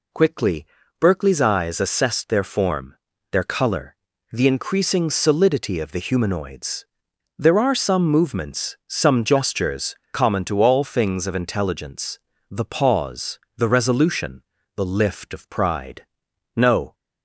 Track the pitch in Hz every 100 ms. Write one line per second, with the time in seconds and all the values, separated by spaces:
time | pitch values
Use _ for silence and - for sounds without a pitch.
0 | _ - 160 - 110 78 - _ _ _
1 | 170 190 196 160 120 98 85 85 98 -
2 | 127 - - 104 95 - 95 76 67 _
3 | _ _ _ 95 90 - 127 92 - _
4 | _ _ _ 113 131 131 - 196 185 185
5 | 165 - - 147 190 147 - 87 78 90
6 | - 127 107 87 67 65 - - - _
7 | _ _ _ - 147 185 262 254 - 185
8 | 170 151 165 95 73 62 - - _ -
9 | 156 127 107 139 131 - 82 69 - -
10 | _ - 123 98 87 101 117 131 143 127
11 | 104 95 92 90 87 107 101 85 73 67
12 | - - _ _ _ 101 113 - 135 101
13 | 69 62 - - _ - 113 123 117 123
14 | 165 - 67 65 _ _ _ - 95 98
15 | 104 - - - _ - 92 78 65 -
16 | _ _ _ _ _ - 123 104 71 _
17 | _ _